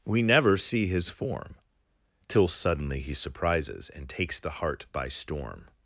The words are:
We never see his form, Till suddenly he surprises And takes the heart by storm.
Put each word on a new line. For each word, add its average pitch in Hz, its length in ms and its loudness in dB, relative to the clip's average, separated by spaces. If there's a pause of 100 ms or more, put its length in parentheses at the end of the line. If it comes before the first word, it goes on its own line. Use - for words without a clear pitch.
We 113 160 2
never 117 360 6
see 107 300 0
his 90 220 0
form, - 460 -8 (720)
Till 98 200 6
suddenly 73 540 0
he 67 120 -6
surprises 80 760 -2
And 71 180 -12
takes - 320 -4
the 80 120 -6
heart - 420 -4
by 65 160 -6
storm. 64 580 -6 (180)